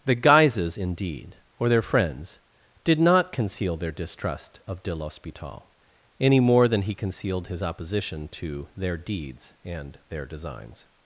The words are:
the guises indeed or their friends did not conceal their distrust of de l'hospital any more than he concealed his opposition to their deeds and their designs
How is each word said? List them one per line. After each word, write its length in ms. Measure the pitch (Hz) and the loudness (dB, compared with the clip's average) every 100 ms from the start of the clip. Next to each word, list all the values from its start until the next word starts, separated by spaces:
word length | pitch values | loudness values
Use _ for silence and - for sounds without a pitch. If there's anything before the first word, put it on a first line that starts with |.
the 100 | - | 0
guises 600 | 120 143 151 156 107 85 101 | 2 6 8 6 4 -2 -2
indeed 600 | 90 87 92 71 - - _ _ | -4 -2 -4 -6 -12 -20 _ _
or 100 | 120 | 2
their 140 | 117 | 2
friends 560 | - 127 85 65 82 - _ _ _ _ | 4 2 2 -4 -14 -16 _ _ _ _
did 160 | - 156 | 0 4
not 320 | 165 180 175 | 6 4 2
conceal 460 | - 104 - 95 82 | -2 -2 0 -2 -2
their 140 | 85 | -4
distrust 680 | 78 85 - 95 67 - - | -6 -8 -4 -6 -6 -12 -18
of 160 | - 92 | -12 -8
de 140 | 95 | -6
l'hospital 760 | 80 76 - 78 - 71 - _ _ _ _ _ _ | -6 -6 -10 -14 -12 -12 -12 _ _ _ _ _ _
any 200 | 135 135 | 4 6
more 280 | 120 123 120 | 6 6 6
than 160 | 110 | 4
he 120 | 98 | -2
concealed 520 | 98 98 - 98 92 85 | -4 -6 -4 -4 -4 -4
his 140 | 87 | -4
opposition 640 | 87 82 82 101 - 78 76 | -4 -6 -4 -2 -2 -8 -8
to 400 | - 85 71 71 | -8 -8 -8 -10
their 220 | - 92 85 | -6 -4 -4
deeds 560 | 80 98 71 62 - _ | -4 -6 -6 -12 -18 _
and 360 | - 85 69 - _ | -10 -10 -10 -16 _
their 160 | 78 | -10
designs 600 | 69 76 78 58 57 - - _ | -8 -10 -10 -12 -16 -20 -20 _